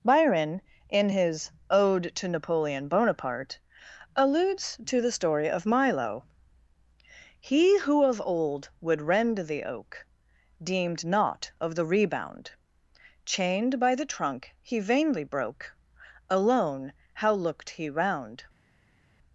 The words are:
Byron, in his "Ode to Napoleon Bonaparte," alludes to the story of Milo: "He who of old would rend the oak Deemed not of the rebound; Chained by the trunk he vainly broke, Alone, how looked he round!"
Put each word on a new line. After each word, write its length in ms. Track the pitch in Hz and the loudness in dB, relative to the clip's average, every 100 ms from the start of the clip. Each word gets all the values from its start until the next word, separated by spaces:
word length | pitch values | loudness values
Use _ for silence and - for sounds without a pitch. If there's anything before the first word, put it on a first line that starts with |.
Byron, 600 | 220 294 311 170 151 180 _ - - | 6 6 6 4 0 -4 _ -20 -2
in 200 | 202 208 | 0 2
his 440 | 196 170 156 - - - | 2 0 0 -10 -16 2
"Ode 460 | 196 202 190 170 - | 4 4 2 -2 -6
to 140 | 185 | -4
Napoleon 580 | 170 - 165 151 139 143 | -4 -2 -2 0 -4 0
Bonaparte," 720 | 180 233 170 131 120 135 - _ _ - - - - | 2 2 0 -6 -8 -10 -16 _ _ -20 -20 -6 0
alludes 640 | 277 302 381 392 - - 226 | 2 2 0 -2 -8 -12 -4
to 160 | 254 | -2
the 100 | 233 | -2
story 380 | - 170 151 151 | -2 -2 0 -2
of 160 | 175 208 | -2 0
Milo: 580 | 247 269 151 117 110 - _ _ _ _ _ _ _ _ - - _ | 2 2 0 -4 -8 -14 _ _ _ _ _ _ _ _ -20 -20 _
"He 400 | - 277 359 403 | 0 4 6 4
who 260 | 285 294 277 | 4 4 4
of 160 | 220 | 2
old 480 | - 170 156 143 - _ | -2 -2 -2 -4 -10 _
would 220 | 165 156 | -2 0
rend 380 | 151 196 233 208 | 2 2 2 -2
the 260 | 160 147 95 | -4 -6 -6
oak 400 | 117 - - - _ _ _ _ _ | -10 -12 -20 -20 _ _ _ _ _
Deemed 420 | 165 185 175 170 | -4 -2 -2 -4
not 460 | 165 202 156 - - _ | -2 0 0 -2 -14 _
of 140 | 165 | -6
the 120 | 165 160 | -2 0
rebound; 680 | 196 196 139 80 50 - - _ _ _ _ - _ - | 2 2 -2 -8 -12 -20 -20 _ _ _ _ -20 _ -6
Chained 540 | - 180 190 247 262 | -2 0 0 0 2
by 160 | 247 254 | 2 0
the 100 | 302 | -4
trunk 480 | - 151 127 - _ | -4 -4 -4 -14 _
he 160 | - 226 | -6 -4
vainly 460 | 196 262 311 202 | 0 2 2 -2
broke, 520 | 139 143 113 - - _ _ _ - - _ | -4 -4 -4 -6 -18 _ _ _ -20 -20 _
Alone, 640 | 185 208 254 165 135 135 _ _ | 2 4 2 0 -4 -10 _ _
how 200 | - 214 | -2 0
looked 360 | 208 170 - - | 2 -2 -4 -14
he 200 | - 156 | -8 -6
round!" 540 | 143 190 160 110 120 - _ _ _ _ _ _ _ _ | -2 -2 -2 -8 -16 -20 _ _ _ _ _ _ _ _